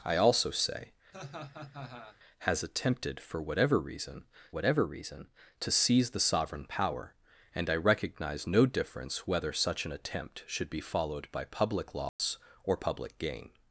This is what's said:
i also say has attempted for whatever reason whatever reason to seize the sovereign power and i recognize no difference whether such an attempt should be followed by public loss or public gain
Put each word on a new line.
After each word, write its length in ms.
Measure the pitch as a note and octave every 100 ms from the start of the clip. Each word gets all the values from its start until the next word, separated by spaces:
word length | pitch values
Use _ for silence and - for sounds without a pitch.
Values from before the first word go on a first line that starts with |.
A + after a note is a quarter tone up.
i 140 | - E2
also 340 | A2 B2 -
say 420 | - - - - _ _ F#3+ C#3 D#3+ C#3+ D#3 D3 C#3+ B2+ B2 A2 - - _
has 240 | - E2+
attempted 560 | E2 - - - - C2+
for 240 | - D#2+
whatever 380 | D2+ E2 C#3 A#2
reason 440 | C#2 A#1+ - B1+ - - -
whatever 360 | D#2+ F#2+ D3+ E2+
reason 420 | C#2+ - C2+ - _ - _
to 120 | -
seize 400 | - - B2 A#2+
the 80 | F#2+
sovereign 460 | - E2+ D#2+ D2+ -
power 480 | - F#2+ C2 - _ _ - _ F2
and 140 | F2
i 60 | E2
recognize 720 | F#2+ G#2+ E2+ - D2+ D2 -
no 200 | G2 B2+
difference 600 | - - - C2 - -
whether 260 | F2 D#2
such 340 | - - E2+ E2
an 60 |
attempt 520 | C#2+ - F2 C2+ - -
should 240 | - E2
be 100 | D#2
followed 480 | - F2+ D#2 D#2 -
by 120 | C2+ -
public 480 | - G#2+ G2+ D#2
loss 440 | D2 C#2 - - - - -
or 120 | - F#2
public 420 | - - - _
gain 340 | D#2+ A#1+ A#1+ _ _